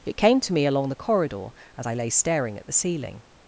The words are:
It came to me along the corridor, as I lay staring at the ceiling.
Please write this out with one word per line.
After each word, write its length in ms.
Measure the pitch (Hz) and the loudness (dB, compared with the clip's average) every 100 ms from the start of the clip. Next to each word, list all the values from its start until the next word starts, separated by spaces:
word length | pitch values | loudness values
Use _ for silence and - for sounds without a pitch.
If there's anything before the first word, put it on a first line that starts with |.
It 120 | - - | -8 4
came 220 | 214 262 | 6 6
to 120 | - | 2
me 120 | 165 | 2
along 240 | 143 139 135 | 2 2 0
the 60 | |
corridor, 520 | 135 - 208 151 98 98 - - - | -4 0 2 2 -4 -10 -14 -18 -10
as 100 | |
I 100 | 117 | -6
lay 140 | 117 117 | -4 -2
staring 480 | - 165 160 120 104 | 0 0 0 -2 -8
at 100 | - | -4
the 60 | |
ceiling. 500 | - 185 165 113 104 - - | -2 -2 -4 -8 -12 -20 -20